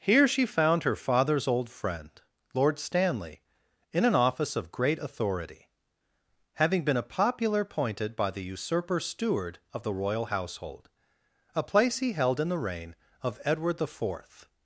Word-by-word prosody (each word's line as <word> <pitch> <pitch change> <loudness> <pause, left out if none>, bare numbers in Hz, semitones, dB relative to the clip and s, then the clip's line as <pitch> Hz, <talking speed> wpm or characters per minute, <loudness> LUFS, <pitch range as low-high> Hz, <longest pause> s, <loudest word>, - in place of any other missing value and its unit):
Here 275 +9 +8
she 260 -1 +2
found 165 -3 +3
her - - +1
father's 135 +2 +2
old 125 -1 +1
friend, 85 -10 -6 0.5
lord 145 +3 +3
Stanley, 180 +4 -1 0.5
in - - +2
an 245 -3 +5
office 130 +4 +2
of 80 - -4
great 140 +6 +1
authority, 100 - -5 0.8
having 165 +3 +3
been 145 -3 +2
a 120 - 0
popular 215 0 +1
appointed 115 - -3
by 100 -3 0
the 100 - -8
usurper 165 - -2
steward 165 - -2
of - - -7
the 105 - -2
royal 100 +4 -2
household, 90 -5 -6 0.6
a - - +1
place 240 +5 +3
he 255 -3 0
held 130 -3 +1
in 155 +3 0
the 180 - 0
reign 85 - -6 0.3
of 125 -4 -4
Edward 160 +3 +1
the 160 - 0
Fourth.' - - -7
145 Hz, 160 wpm, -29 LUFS, 105-175 Hz, 0.8 s, Here